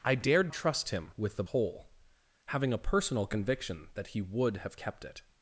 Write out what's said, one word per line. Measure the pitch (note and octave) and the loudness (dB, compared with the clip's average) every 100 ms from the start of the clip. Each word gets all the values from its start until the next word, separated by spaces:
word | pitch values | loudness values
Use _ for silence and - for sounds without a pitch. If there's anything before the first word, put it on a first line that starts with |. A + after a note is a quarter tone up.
I | B2+ | 2
dared | C3+ C3+ E3 F3+ | 2 6 4 4
trust | - E3 C#3+ - | 0 0 0 -2
him | F#2 D#2+ - | -4 -4 -2
with | G#2 - | -2 0
the | |
whole, | F#2 C3 G2+ - - - - _ _ _ - | 0 2 2 -2 -18 -20 -20 _ _ _ -4
having | C#3 C3+ | 0 2
a | A2+ | 2
personal | - G3 - B2 G2 | 2 2 2 0 0
conviction | G#2+ G2 G2+ - E2 D2+ | 0 0 -2 -4 -10 -10
that | - G2 | -10 -6
he | A2 | -4
would | F#2 A2 B2 G2 | -2 0 0 0
have | G2 - | -8 -8
kept | - - | -10 -8
it. | - - - _ | -14 -14 -20 _